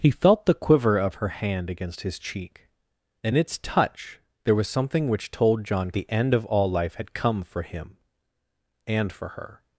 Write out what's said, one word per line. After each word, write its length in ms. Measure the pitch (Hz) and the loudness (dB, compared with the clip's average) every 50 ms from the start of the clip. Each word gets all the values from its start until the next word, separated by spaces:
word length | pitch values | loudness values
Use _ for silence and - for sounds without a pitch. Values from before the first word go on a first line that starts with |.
He 80 | - 147 | 4 4
felt 380 | - _ - 180 214 - - | 4 _ 4 4 4 6 4
the 80 | - - | 0 0
quiver 420 | - - - 156 143 120 110 104 | 0 4 4 4 6 6 2 2
of 180 | 98 95 95 - | 4 2 -2 -2
her 120 | - 110 | -4 -6
hand 420 | 98 - - 107 101 98 92 87 87 | -6 -4 -4 -4 -2 -2 -2 -4 -6
against 320 | 90 - 92 87 90 - | -6 -8 -8 -10 -8 -6
his 160 | - 95 90 | -8 -8 -8
cheek, 520 | - - - - 101 90 - _ - _ _ _ _ _ _ _ _ _ _ _ _ - | -8 -12 -10 -10 -10 -12 -12 _ -20 _ _ _ _ _ _ _ _ _ _ _ _ -4
and 120 | 110 117 | 0 2
its 240 | 147 165 - - - | 2 0 0 -6 -12
touch 640 | - - - 185 - - _ - - - - - _ _ _ _ _ | -10 -2 0 0 0 0 _ -14 -18 -18 -18 -20 _ _ _ _ _
there 100 | 117 107 | 2 2
was 140 | 107 104 - | 2 2 0
something 400 | - 135 131 135 - 160 156 131 | -2 -4 -2 0 -2 -2 0 0
which 240 | 110 101 - - | -2 -2 -4 -12
told 320 | - - 117 110 113 110 104 | -2 2 4 4 4 2 -2
John 260 | - 104 95 92 90 | -2 -2 -2 -2 -2
The 180 | - 101 - - | -4 -6 -4 -2
end 240 | 110 107 120 135 127 | -2 0 2 2 2
of 100 | 113 110 | 0 0
all 240 | - 107 101 98 95 | 0 0 2 2 2
life 260 | 92 87 85 82 - | 0 0 -2 -2 -6
had 180 | - 110 - | -8 -12 -10
come 300 | _ - - 120 113 101 | _ -2 -2 0 0 -2
for 200 | 87 _ - - | -6 _ -8 -8
him 360 | 85 - - 82 78 - - _ _ _ _ _ _ _ _ _ _ _ _ _ _ _ _ _ _ | -8 -6 -10 -12 -12 -12 -18 _ _ _ _ _ _ _ _ _ _ _ _ _ _ _ _ _ _
and 280 | - 110 110 107 95 | -2 0 0 0 -2
for 160 | - - - - | -4 -8 -12 -12
her. 340 | - - - - 107 _ _ _ _ | -10 -14 -16 -16 -18 _ _ _ _